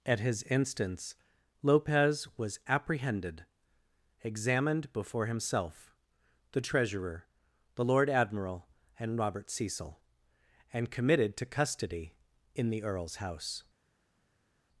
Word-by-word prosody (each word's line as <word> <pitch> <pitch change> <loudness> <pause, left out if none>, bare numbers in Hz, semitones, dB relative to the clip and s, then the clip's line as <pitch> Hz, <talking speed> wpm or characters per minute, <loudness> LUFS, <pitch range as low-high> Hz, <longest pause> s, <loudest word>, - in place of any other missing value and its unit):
At 120 -4 +4
his 115 -1 0
instance 130 -8 -1 0.5
Lopez 145 0 +5
was 110 -5 -4
apprehended, 125 - -1 0.8
examined 130 +7 +1
before 110 0 -2
himself, 115 -7 -2 0.6
the 135 - +1
treasurer, 100 - -1 0.5
the 120 - +1
lord 130 +3 +5
admiral, 100 -9 +1 0.3
and 115 0 -2
Robert 105 -2 -2
Cecil, - - -4 0.7
and 120 0 -3
committed 125 -5 +4
to 125 - -4
custody 120 - -2 0.4
in 115 - 0
the 110 -1 -3
earl's 90 -5 -4
house. 90 -6 -6
115 Hz, 100 wpm, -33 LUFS, 100-135 Hz, 0.8 s, Lopez